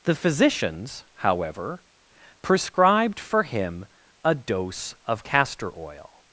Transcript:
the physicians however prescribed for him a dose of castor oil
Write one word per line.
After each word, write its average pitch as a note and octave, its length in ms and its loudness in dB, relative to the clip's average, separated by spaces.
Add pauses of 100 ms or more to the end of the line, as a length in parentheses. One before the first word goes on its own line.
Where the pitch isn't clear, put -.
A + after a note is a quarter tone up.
the E3 120 2
physicians C#3+ 880 0 (100)
however F2+ 680 -2 (580)
prescribed G3 760 2
for A3 240 0
him F#2+ 420 -4 (380)
a D#3+ 100 4
dose F#2+ 640 -4 (100)
of A2 200 -4
castor - 540 0
oil D2+ 560 -16